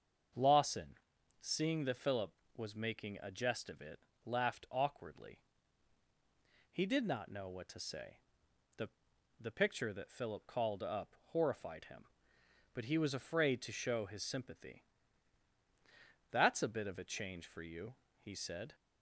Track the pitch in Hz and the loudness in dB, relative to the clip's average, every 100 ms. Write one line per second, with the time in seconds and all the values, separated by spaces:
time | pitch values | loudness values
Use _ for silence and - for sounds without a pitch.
0 | _ _ _ - 135 147 139 104 76 64 | _ _ _ 4 8 8 8 -4 -8 -16
1 | _ _ _ _ - - 156 160 131 123 | _ _ _ _ -6 0 2 2 0 0
2 | 143 127 95 _ _ - 110 101 113 110 | 2 2 0 _ _ -6 -6 -2 -2 -2
3 | 107 101 101 95 123 117 - 82 76 73 | -6 -6 -8 0 0 0 -6 -10 -12 -12
4 | _ _ - 120 123 - - 127 139 - | _ _ -4 0 0 -2 -6 0 0 -2
5 | 82 73 55 - _ _ _ _ _ _ | -14 -12 -16 -16 _ _ _ _ _ _
6 | _ _ _ _ _ - _ - 190 277 | _ _ _ _ _ -20 _ -2 2 2
7 | 220 123 92 98 95 92 87 90 - 76 | 2 0 -2 -6 -6 -8 -8 -8 -6 -6
8 | 50 - _ _ _ _ _ - 110 _ | -10 -14 _ _ _ _ _ -6 -6 _
9 | _ _ _ _ 113 - 208 - 113 98 | _ _ _ _ -8 4 2 4 -4 -4
10 | - - 120 98 - 123 113 101 95 104 | -10 -6 -4 -4 -4 0 0 0 -2 -2
11 | 92 - _ 165 156 117 90 80 - 60 | -4 -14 _ 2 2 0 -6 -10 -12 -16
12 | - _ _ _ _ - _ - 113 160 | -18 _ _ _ _ -20 _ -8 0 2
13 | 151 135 - 165 147 127 - - - 117 | 4 0 0 4 4 4 -2 -4 0 0
14 | 98 104 - 135 123 95 - - _ _ | -2 -6 -4 -4 -6 -12 -14 -16 _ _
15 | _ _ _ _ _ _ _ _ - - | _ _ _ _ _ _ _ _ -20 -20
16 | - _ _ 117 190 - 123 110 101 90 | -20 _ _ 6 6 6 0 0 -2 -4
17 | 90 - 95 90 - - 82 82 107 127 | -6 -4 -4 -6 -10 -10 -8 -8 -8 -12
18 | _ _ 104 95 - 87 127 - _ _ | _ _ -12 -8 -6 -6 -8 -14 _ _